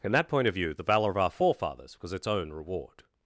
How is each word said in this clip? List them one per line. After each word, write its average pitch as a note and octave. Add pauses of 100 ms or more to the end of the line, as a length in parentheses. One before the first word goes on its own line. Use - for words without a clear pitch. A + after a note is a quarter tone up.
In G#2
that D#3
point C3+
of F#2+
view, E2+
the E2+
valor G#2+
of F2+
our F#2
forefathers D#2+
was F2
its F#2+
own F#2
reward." D#2 (220)